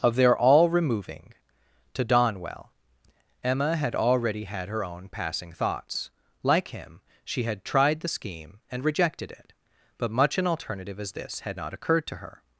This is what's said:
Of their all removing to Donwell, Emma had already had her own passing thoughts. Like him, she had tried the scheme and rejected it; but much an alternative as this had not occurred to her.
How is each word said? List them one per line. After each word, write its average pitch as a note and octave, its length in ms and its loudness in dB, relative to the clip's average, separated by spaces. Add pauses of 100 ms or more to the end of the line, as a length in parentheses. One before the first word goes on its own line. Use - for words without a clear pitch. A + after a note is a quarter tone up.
Of A#2+ 120 4
their B2 200 6
all D3 360 6
removing A#2+ 640 -2 (580)
to B2+ 100 -2
Donwell, A2 720 0 (720)
Emma C#3 320 0
had C#3+ 180 -2
already A2+ 520 2
had F#2 240 -6
her A2 120 -2
own F2+ 280 -8
passing E2+ 420 -6
thoughts. - 640 -4 (320)
Like D3+ 240 2
him, E2+ 340 -14 (220)
she - 200 -2
had A2 200 -4
tried D3 380 2
the F3 60 -6
scheme E2 520 -8 (100)
and B2+ 140 -6
rejected D3+ 480 0
it; - 220 -20 (440)
but A2+ 140 -2
much C3 260 2
an F3+ 80 0
alternative G2 540 -4
as G2+ 140 -6
this - 260 -10
had F#2+ 180 -6
not E2 160 -6
occurred - 360 0
to - 100 -8
her. - 240 -14 (180)